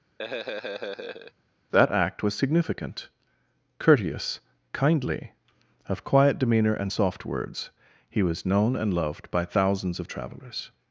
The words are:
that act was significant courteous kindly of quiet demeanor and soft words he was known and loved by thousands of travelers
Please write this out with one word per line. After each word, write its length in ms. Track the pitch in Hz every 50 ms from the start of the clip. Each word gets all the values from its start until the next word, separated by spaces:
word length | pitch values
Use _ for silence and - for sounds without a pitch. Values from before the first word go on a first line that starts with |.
| _ _ _ _ 110 113 123 117 107 - 107 104 - 107 101 - 113 101 98 - 92 87 - - - - _ _ _ _ _ _ _ _
that 200 | - 98 123 -
act 300 | - 98 87 92 - -
was 140 | - 104 -
significant 760 | - 135 131 151 170 165 - 101 - 73 69 - - - - _ _ _ _ _ _ _ _ _ _ _ _ _ _
courteous 640 | - 160 151 120 101 80 71 - - - - - _ _ _ _ _ _ -
kindly 580 | - 131 147 170 147 127 82 78 - - - _ _ _ _ _ _ _ _ _ _ _
of 160 | - 98 - _
quiet 340 | - - 139 139 143 -
demeanor 360 | - - 117 117 110 110 107 107
and 180 | - 98 98
soft 380 | - - 104 92 - - -
words 440 | 82 76 64 55 - - - - - _ _ _ _ _ _ _ _
he 140 | - 107
was 220 | 95 87 82 - -
known 300 | 92 98 101 107 117 131
and 180 | - 104 107
loved 380 | 90 87 80 76 76 - - -
by 140 | - 90 87
thousands 540 | - - 101 95 98 101 95 95 90 87 -
of 100 | 87
travelers 640 | - - - 62 - - - - 123 - - - - _ _ _ _